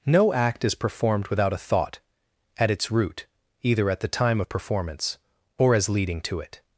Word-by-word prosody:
No 190 +8 +6
act 120 0 +1
is 110 - +3
performed 110 -2 -1
without 100 -1 +1
a - - -5
thought - - -1 0.6
at 115 -2 +3
its 105 - 0
root 110 -5 -1 0.4
either 110 -5 +2
at 95 - -3
the - - -2
time 115 -3 +1
of 95 - -2
performance 90 -7 -3 0.4
or 125 -2 +6
as 105 -1 +3
leading 95 -5 -1
to - - -4
it. - - -13
110 Hz, 185 wpm, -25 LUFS, 100-120 Hz, 0.6 s, No